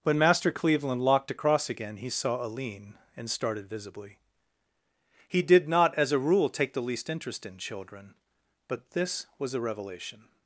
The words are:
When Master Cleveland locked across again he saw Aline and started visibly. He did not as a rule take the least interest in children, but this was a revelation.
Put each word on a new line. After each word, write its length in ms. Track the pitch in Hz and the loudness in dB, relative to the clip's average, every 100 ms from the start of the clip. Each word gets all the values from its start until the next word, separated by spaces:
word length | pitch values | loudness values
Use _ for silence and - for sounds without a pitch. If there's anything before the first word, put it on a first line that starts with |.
When 140 | - 151 | 2 4
Master 340 | 156 175 175 | 6 6 2
Cleveland 520 | - 165 151 139 123 | 0 2 2 0 0
locked 260 | 127 135 - | 4 2 2
across 400 | 131 151 151 - | -2 2 2 0
again 280 | 113 107 104 | -8 -8 -10
he 120 | 123 | -6
saw 340 | - 131 123 | -4 -4 -4
Aline 520 | 120 117 131 101 101 - _ | -6 -8 -10 -10 -16 -20 _
and 140 | - 117 | -14 -8
started 400 | - 120 107 98 | -4 -4 -4 -8
visibly. 480 | 107 101 104 101 _ _ _ _ _ _ _ _ _ _ _ _ | -10 -10 -14 -16 _ _ _ _ _ _ _ _ _ _ _ _
He 140 | 185 | -2
did 280 | 156 180 151 | 8 6 8
not 260 | 170 170 | 4 4
as 160 | 156 139 | 4 2
a 80 | 139 | 2
rule 300 | 139 190 147 | 4 2 2
take 240 | - 139 | 0 -2
the 80 | 139 | -2
least 280 | 123 120 - | -4 -6 -6
interest 360 | 123 127 - | -8 -8 -10
in 120 | 107 92 | -12 -12
children, 580 | - 104 92 101 98 _ _ _ _ _ _ | -10 -10 -12 -18 -20 _ _ _ _ _ _
but 240 | 120 _ | -8 _
this 360 | 170 180 - - _ | -4 -4 -6 -10 _
was 160 | 135 | -6
a 80 | 127 | -4
revelation. 640 | 117 104 98 90 - 110 110 _ | -4 -6 -10 -10 -14 -16 _ _